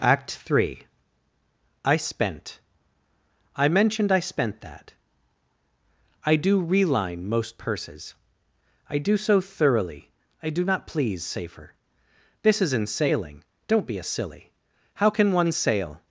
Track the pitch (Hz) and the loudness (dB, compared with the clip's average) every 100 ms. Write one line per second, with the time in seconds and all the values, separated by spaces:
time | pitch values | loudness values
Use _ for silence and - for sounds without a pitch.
0 | 123 139 - - - 139 87 67 - _ | 4 2 0 -16 0 2 2 -4 -20 _
1 | _ _ _ _ _ _ _ _ - 143 | _ _ _ _ _ _ _ _ 0 0
2 | - - 104 76 - - _ _ _ _ | -2 -4 -4 -4 -16 -20 _ _ _ _
3 | _ _ _ _ _ - 147 175 214 220 | _ _ _ _ _ 0 2 4 2 2
4 | 208 185 - - 113 - 80 71 - _ | 2 2 0 -2 -4 -4 -14 -16 -20 _
5 | _ _ _ _ _ _ _ _ _ _ | _ _ _ _ _ _ _ _ _ _
6 | _ _ - 156 175 202 165 196 185 120 | _ _ 0 2 4 2 2 2 2 0
7 | 92 87 92 113 110 - - 101 - 78 | -2 -6 -2 -2 -2 -8 -6 -6 -8 -14
8 | - - _ _ _ _ _ _ _ 147 | -18 -20 _ _ _ _ _ _ _ -4
9 | 147 208 - 202 180 - 147 120 90 73 | 0 0 2 2 0 0 2 4 -2 -8
10 | _ _ _ _ 160 156 180 185 - 160 | _ _ _ _ -6 -2 -2 -4 -4 -2
11 | 123 92 - 113 85 - 76 _ _ _ | -2 -2 -6 -8 -8 -12 -20 _ _ _
12 | _ _ _ _ 214 208 175 127 104 - | _ _ _ _ 2 2 0 0 -2 -2
13 | 165 143 78 73 _ _ - 220 143 98 | 0 0 -4 -14 _ _ -2 -2 0 -8
14 | - - 90 73 _ _ _ _ _ - | -6 -6 -6 -10 _ _ _ _ _ 0
15 | 208 214 208 180 170 160 - 104 82 76 | 2 4 2 4 2 0 0 0 -2 -10
16 | _ | _